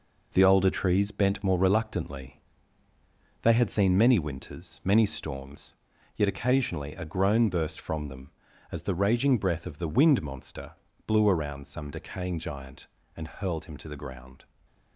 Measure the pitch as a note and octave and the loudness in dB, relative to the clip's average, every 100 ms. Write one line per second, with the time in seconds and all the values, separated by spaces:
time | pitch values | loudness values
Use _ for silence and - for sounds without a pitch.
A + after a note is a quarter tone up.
0 | _ _ _ F#2+ F#2+ G2 F#2 - F#2+ F#2 | _ _ _ 4 6 6 4 2 2 2
1 | G2+ - G2 G2 G2 F2+ F#2+ G#2+ A2+ F#2 | 0 2 0 2 0 2 2 2 0 -6
2 | C#2 C#2 C2 _ _ _ _ _ _ _ | -6 -8 -12 _ _ _ _ _ _ _
3 | _ _ _ _ - A2+ A2+ - G2 F#2 | _ _ _ _ 2 4 2 2 4 4
4 | A#2+ G#2+ D2+ C2+ - C#2+ - - F#2 G#2+ | 4 4 0 -6 -10 -12 -12 -6 2 2
5 | G#2+ - D#2 C2+ C2+ D2 - - _ _ | 2 -2 -6 -8 -10 -12 -14 -16 _ _
6 | _ - G2+ G2 B2 C3+ - D#2+ C#2+ D#2+ | _ 0 0 0 0 0 0 -4 -6 -8
7 | D#2+ F#2 G2 A2 A2+ F2 D#2 - - D#2+ | -6 0 2 2 2 0 -2 -4 -4 -4
8 | D2 C2 C2+ _ _ _ _ F2 - F2 | -4 -10 -14 _ _ _ _ -6 -4 0
9 | G2 A#2 C#3 A#2+ F#2+ D#2+ F2+ D2 E2 E2 | 2 2 2 2 0 -2 -6 -6 -2 4
10 | D#3+ B2+ D2+ C2+ - - C#2+ - _ _ | 4 4 0 -8 -12 -12 -12 -16 _ _
11 | - G#2+ G#2 E2+ D2 C#2 C#2+ D#2+ D2 D2+ | 0 2 4 2 0 -6 -10 -8 -8 -8
12 | - F#2 F#2 F2 E2 C#2 C2+ C2 - _ | -10 -6 -4 -4 -4 -8 -10 -16 -20 _
13 | _ - D#2+ - G2 E2 - D2 D#2+ D2 | _ -10 -10 -4 -4 -4 -6 -12 -10 -10
14 | C#2+ B1+ B1+ C2 - _ _ _ _ | -10 -12 -16 -20 -20 _ _ _ _